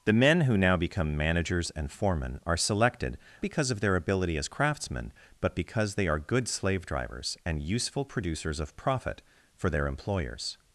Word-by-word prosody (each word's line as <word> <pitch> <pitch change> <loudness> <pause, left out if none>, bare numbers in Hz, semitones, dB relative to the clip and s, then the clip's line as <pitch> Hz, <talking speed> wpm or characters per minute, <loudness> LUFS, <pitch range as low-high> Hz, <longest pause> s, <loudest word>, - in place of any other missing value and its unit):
'The 110 - +6
men 140 +10 +8
who 125 -8 +4
now 90 -1 +6
become 85 -3 -1
managers 85 +2 +1
and 75 -2 -7
foremen 80 - -2
are 85 0 +1
selected 115 +6 +2 0.2
because 165 -9 0
of 110 -5 -2
their 100 -4 +4
ability 90 -2 0
as 70 - -2
craftsmen, 140 - -1 0.3
but - - -1
because 105 -2 -1
they 100 - +2
are 75 -1 +1
good 115 - 0
slave 95 -1 0
drivers 65 -2 -4
and 80 -4 -3
useful 120 - -1
producers 80 - -4
of 75 0 -7
profit 130 -3 -2 0.3
for - - -1
their 70 0 0
employers.' 75 - -4
90 Hz, 175 wpm, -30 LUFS, 75-115 Hz, 0.3 s, men